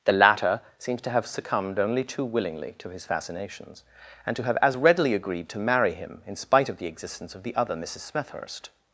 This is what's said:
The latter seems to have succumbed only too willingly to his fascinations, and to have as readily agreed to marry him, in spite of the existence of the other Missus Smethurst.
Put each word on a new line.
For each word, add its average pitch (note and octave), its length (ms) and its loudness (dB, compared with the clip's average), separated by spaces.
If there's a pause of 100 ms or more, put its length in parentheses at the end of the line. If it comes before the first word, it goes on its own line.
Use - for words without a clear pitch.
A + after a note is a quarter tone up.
The G#2 80 6
latter G2 480 6 (180)
seems B2 240 -4
to B2 80 -4
have A#2+ 160 0
succumbed G2 500 -2
only A2+ 260 0
too C3+ 220 -6
willingly E2+ 540 -4
to F#2+ 100 -12
his F2+ 160 -12
fascinations, - 800 -6 (420)
and A#2 100 -2
to B2 80 -4
have A#2 160 0
as C3+ 160 4
readily D3 400 4
agreed F#2+ 360 -4
to - 80 -8
marry A2 360 2
him, - 320 -14
in G2 100 -10
spite C3 340 2
of F#2 80 -8
the F#2 80 -8
existence E2+ 480 -10
of F#2+ 80 -14
the A2+ 120 -8
other A2+ 220 -2
Missus - 340 -10
Smethurst. - 600 -10 (240)